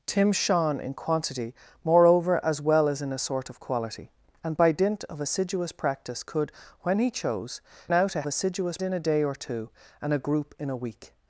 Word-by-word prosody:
Tim 200 0 +3
shone 170 -7 +2
in 135 - -6
quantity, 135 -6 -2 0.3
moreover, 175 +1 +6
as 155 -2 0
well 155 0 +5
as 145 0 -3
in 140 -1 -4
a - - -5
sort 130 -1 -3
of - - -15
quality, 115 -4 -5 0.3
and 160 -2 -4
by 170 -1 +7
dint 195 +6 0
of 155 - -11
assiduous 175 +4 -1
practice 125 -3 -4
could, 155 -2 -3 0.3
when 185 +3 +1
he 245 +2 +2
chose, 245 - -4 0.3
out 190 +2 +4
a 150 - -2
assiduous 175 +4 -1
in 185 0 -2
a 180 - -1
day 155 -2 +2
or 140 -1 -1
two, 120 -4 -7 0.3
and 150 0 -1
a 145 - +1
group 145 +2 -2
in 145 -2 -5
a 130 - -3
week. 120 -3 -10
155 Hz, 195 wpm, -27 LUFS, 140-175 Hz, 0.3 s, by